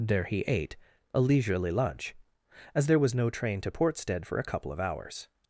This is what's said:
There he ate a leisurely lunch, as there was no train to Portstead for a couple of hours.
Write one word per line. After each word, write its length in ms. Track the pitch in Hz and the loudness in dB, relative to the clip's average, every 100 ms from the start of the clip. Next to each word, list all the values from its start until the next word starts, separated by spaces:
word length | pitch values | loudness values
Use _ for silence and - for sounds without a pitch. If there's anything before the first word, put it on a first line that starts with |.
There 200 | 110 101 | 2 0
he 160 | 87 101 - | 2 -2 0
ate 300 | 110 73 - - _ _ | -2 -2 -10 -20 _ _
a 80 | 131 | 0
leisurely 480 | 131 143 107 92 90 | 4 4 4 0 0
lunch, 460 | 92 131 65 - - - _ _ - - | 0 -2 -4 -12 -14 -20 _ _ -20 -4
as 140 | 151 147 | -2 4
there 100 | 156 | 4
was 160 | 139 | 4
no 160 | 123 117 | 2 0
train 320 | - 117 98 | 0 -4 -2
to 100 | 98 | -4
Portstead 540 | - 165 - - 90 | 0 0 0 -4 -4
for 160 | - - | -2 -4
a 80 | |
couple 260 | - 78 - | -2 -6 -6
of 80 | 73 | -4
hours. 520 | 92 71 50 - - _ | -4 -4 -10 -14 -16 _